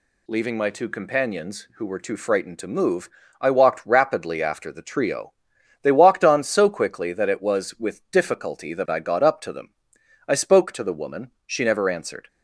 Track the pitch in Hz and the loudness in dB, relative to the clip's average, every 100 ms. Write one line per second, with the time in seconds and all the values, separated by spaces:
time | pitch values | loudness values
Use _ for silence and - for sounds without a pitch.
0 | _ _ - 113 117 113 104 - 120 113 | _ _ -6 -4 -4 -2 -4 -4 -8 -8
1 | 92 131 127 92 82 104 - _ 107 92 | -4 -2 -2 -6 -10 -14 -18 _ -10 -8
2 | - 107 - 104 82 85 87 151 156 90 | -8 -10 0 -2 -2 -14 -8 -2 -2 -2
3 | - _ _ _ 131 131 131 - 101 123 | -8 _ _ _ 0 6 4 4 2 2
4 | 135 104 82 82 78 76 82 71 - - | 2 -4 -4 -4 -4 -6 -12 -16 -8 -4
5 | 107 62 52 _ _ _ _ _ 143 139 | -4 -6 -10 _ _ _ _ _ 2 8
6 | 180 185 160 147 139 - 202 208 101 - | 6 8 4 4 2 2 2 2 -4 -2
7 | 87 90 101 95 101 98 92 - 107 - | -6 -2 -2 0 0 -2 -4 -6 -8 -8
8 | _ 185 175 - 87 71 - 85 87 82 | _ 0 0 -6 -6 -10 -10 -8 -4 -4
9 | 82 85 147 151 - 73 - _ _ _ | -2 2 2 0 -14 -14 -18 _ _ _
10 | _ _ - 139 - 190 180 - 98 78 | _ _ -4 -4 6 4 4 -6 -6 -6
11 | 71 78 123 _ _ - 117 104 95 85 | -10 -10 -14 _ _ -2 0 2 0 -2
12 | - - - _ | -10 -18 -20 _